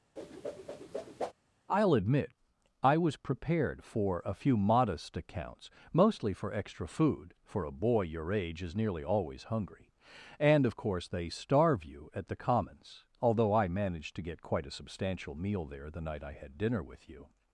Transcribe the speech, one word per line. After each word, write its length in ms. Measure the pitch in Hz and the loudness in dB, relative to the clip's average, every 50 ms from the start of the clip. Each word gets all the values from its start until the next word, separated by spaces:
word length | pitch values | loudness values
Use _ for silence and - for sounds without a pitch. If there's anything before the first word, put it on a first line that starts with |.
| _ _ _ - - - - - - - - - - - - - - - - - - - - - - - - _ _ _ _ _ _ - | _ _ _ -14 -14 -14 -16 -10 -10 -10 -10 -10 -14 -14 -14 -14 -14 -10 -10 -10 -10 -10 -8 -8 -8 -8 -8 _ _ _ _ _ _ 0
I'll 240 | 180 202 220 190 151 | 2 4 4 6 4
admit, 380 | 113 90 104 139 139 85 - _ _ _ _ _ _ _ _ _ _ | 4 4 4 2 2 2 -2 _ _ _ _ _ _ _ _ _ _
I 160 | - 131 147 | 4 4 6
was 180 | 165 180 160 - | 6 2 0 -2
prepared 680 | - - - 131 - - - 170 170 131 85 71 - - | -2 -4 -6 -6 -4 0 0 2 2 2 0 -2 -6 -12
for 400 | - - 120 101 98 90 87 - | -6 -4 -2 0 0 0 -2 -2
a 80 | 107 98 | -6 -8
few 240 | - - 143 127 | 0 2 2 4
modest 580 | 104 98 101 113 123 127 104 85 - - - - | 4 4 4 6 4 4 2 0 -4 -8 -10 -10
accounts, 540 | 90 - - - 90 67 60 58 _ - - _ - - - - | -10 -10 -8 -8 -8 -8 -8 -12 _ -20 -20 _ -20 -18 0 4
mostly 400 | 156 190 226 202 - - 104 95 | 4 4 4 4 0 -2 -4 -2
for 180 | - - 101 | -2 -6 -4
extra 360 | 104 107 95 - - - 92 | -4 -4 -6 -6 -8 -8 -10
food, 480 | 82 - - 160 143 101 - 78 90 - _ _ | -8 0 2 2 2 2 0 -8 -18 -20 _ _
for 200 | - - 107 80 | -8 -6 -4 -4
a 80 | 73 | -4
boy 300 | 69 69 101 120 123 107 | -4 0 2 2 4 4
your 300 | 95 82 78 82 78 85 | 2 0 -4 -6 -2 0
age 320 | 101 107 90 82 82 80 92 | 0 0 0 -2 -6 -6 -8
is 120 | 85 80 | -4 -2
nearly 280 | 107 113 110 90 80 71 | 0 0 0 -2 -4 -2
always 400 | 87 104 107 87 71 67 - - | 0 0 0 0 -2 -8 -12 -8
hungry, 480 | - 113 113 98 - - - - _ _ _ _ - - - - - - - | -4 -2 -2 -2 -4 -10 -20 -20 _ _ _ _ -20 -20 -20 -20 -20 -4 2
and 260 | 147 147 151 147 135 | 4 6 6 6 6
of 100 | 117 - | 2 0
course 320 | - - 110 92 90 - | 0 -2 -2 -2 -2 -4
they 220 | - - 90 87 85 | -4 -6 -4 -4 -6
starve 540 | - - - - 143 139 165 170 135 101 80 | -8 -10 -2 2 4 4 6 4 2 0 -2
you 240 | 73 67 - - - | -10 -16 -16 -18 -10
at 140 | - 101 90 | -10 -10 -6
the 100 | - - | -6 -8
Commons, 680 | - - - 123 113 90 - - - - - - - _ _ _ _ | -4 0 2 2 2 2 0 -10 -20 -20 -20 -20 -20 _ _ _ _
although 320 | - 120 110 113 113 104 101 | 2 4 4 6 4 4 4
I 140 | 113 107 | 4 2
managed 480 | 87 87 98 104 95 87 80 73 - _ | 2 0 0 0 -2 -2 -4 -8 -8 _
to 80 | - 85 | -6 -6
get 180 | 87 80 - | -6 -8 -10
quite 240 | - - 113 90 78 | -4 -2 -2 -2 -2
a 60 | 80 | -4
substantial 640 | - - 71 - - - 104 95 92 85 - - 69 | -12 -12 -14 -14 -8 -4 -4 -4 -4 -4 -6 -10 -8
meal 280 | 73 92 101 104 92 80 | -4 -2 -2 -2 -2 -4
there 260 | 67 71 69 71 76 | -6 -10 -10 -10 -10
the 100 | 78 85 | -8 -6
night 220 | 82 80 76 73 73 | -6 -6 -6 -6 -8
I 80 | 71 | -10
had 260 | 67 - - 71 69 | -12 -12 -16 -16 -6
dinner 240 | 73 101 113 123 101 | -2 -2 0 0 -2
with 260 | 76 64 - - - | -4 -8 -14 -20 -20
you. 220 | - - - - _ _ _ _ _ | -20 -18 -18 -20 _ _ _ _ _